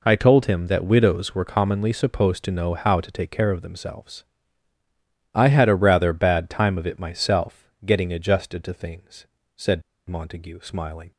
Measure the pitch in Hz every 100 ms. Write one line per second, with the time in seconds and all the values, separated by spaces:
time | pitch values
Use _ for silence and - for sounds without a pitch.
0 | 113 107 127 135 127 90 87 92 90 117
1 | 110 85 98 92 90 104 98 101 107 113
2 | 135 - 98 87 - 90 87 85 107 90
3 | - - 85 - 107 90 87 90 - -
4 | - - _ _ _ _ _ _ _ _
5 | _ _ _ 110 131 143 113 95 101 90
6 | 87 85 90 85 85 - 104 92 82 -
7 | 87 87 - 95 - _ _ _ 98 101
8 | 90 85 95 95 - 90 87 87 85 82
9 | _ - _ _ _ _ - 87 - _
10 | - 85 82 85 85 85 - 95 78 80
11 | 87